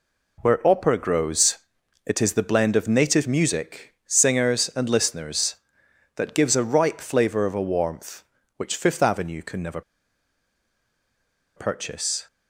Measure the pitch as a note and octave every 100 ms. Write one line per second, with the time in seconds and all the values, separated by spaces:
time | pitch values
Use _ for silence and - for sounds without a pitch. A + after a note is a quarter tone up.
0 | _ _ _ - A#2 A#2 E3+ F#3 D#3+ A2+
1 | F2+ E2+ D#2+ D#2+ - - _ _ _ _
2 | - - A2 - G2+ A2 A2 G#2+ A2 A#2
3 | D3 D#3 B2 C#3 D#3+ E2 - - - _
4 | _ - C3+ B2+ B2 A#2+ - - B2 A#2
5 | - E2+ D2+ D2+ - - _ _ _ _
6 | _ - - - D3 B2+ A#2 D3 D#3+ -
7 | - B2+ A2+ A2 G#2 G2 F#2+ F2+ E2 D#2+
8 | - - _ _ _ _ G2 - F3 -
9 | B2+ G2 E2+ D#2+ - F#2+ E2+ E2 _ _
10 | _ _ _ _ _ _ _ _ _ _
11 | _ _ _ _ _ _ A2 - - -
12 | - - - _